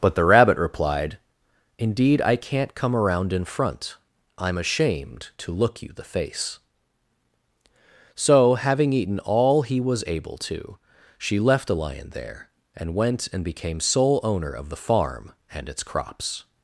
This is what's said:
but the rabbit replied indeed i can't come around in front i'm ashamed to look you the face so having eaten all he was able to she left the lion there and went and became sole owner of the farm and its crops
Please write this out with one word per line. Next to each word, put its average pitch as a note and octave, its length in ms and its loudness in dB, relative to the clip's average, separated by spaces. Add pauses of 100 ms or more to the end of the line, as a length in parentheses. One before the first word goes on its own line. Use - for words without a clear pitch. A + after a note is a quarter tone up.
but F2+ 140 2
the E2+ 100 4
rabbit G#2+ 320 8
replied D2+ 600 -2 (580)
indeed B2+ 440 2
i A#2+ 140 4
can't C3+ 400 -4
come B2 200 -2
around F#2+ 360 2
in F2+ 140 -2
front - 520 -6 (400)
i'm F#2 200 -2
ashamed F2 800 -2
to - 160 -8
look A2+ 280 -2
you - 120 -14
the - 100 -14
face - 560 -6 (1600)
so B2+ 400 6
having C#3 380 2
eaten G2+ 260 0
all C3 420 2
he B2+ 180 -2
was B2 280 -2
able D#2+ 320 -6
to - 380 -8 (400)
she - 220 -2
left C3 300 2
the - 80 2
lion C#2+ 380 -6
there - 360 -12 (260)
and E2 200 -6
went A#2+ 360 -2
and F#2 120 -4
became E2 360 -6
sole C3+ 440 2
owner F#2+ 280 -2
of D2 180 -10
the - 60 -8
farm C#2+ 580 -2 (180)
and D2 180 -8
its - 140 -10
crops - 600 -8 (180)